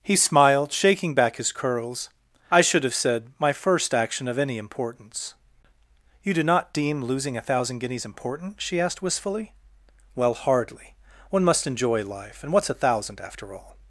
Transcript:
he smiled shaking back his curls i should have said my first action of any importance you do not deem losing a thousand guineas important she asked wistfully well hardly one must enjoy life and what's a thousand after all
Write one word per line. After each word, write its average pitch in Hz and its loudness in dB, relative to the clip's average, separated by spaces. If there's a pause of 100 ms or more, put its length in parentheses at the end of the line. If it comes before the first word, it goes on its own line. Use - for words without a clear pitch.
he 202 0
smiled 143 4
shaking 190 0
back 117 2
his - -4
curls 123 -6 (400)
i 175 8
should 170 2
have 127 -2
said 120 -2
my 147 2
first - 0
action 120 -2
of 123 -2
any 139 -2
importance 110 -10 (880)
you 196 -2
do 165 2
not 170 2
deem 147 -2
losing 131 -4
a 110 -8
thousand 123 -2
guineas 120 -6
important 151 -10
she 175 -4
asked 175 -4
wistfully 196 -6 (640)
well 120 2
hardly - -2 (340)
one 190 2
must 165 2
enjoy 117 0
life 101 -12
and 147 -8
what's 196 2
a - -4
thousand 107 0
after 98 -14
all - -18 (140)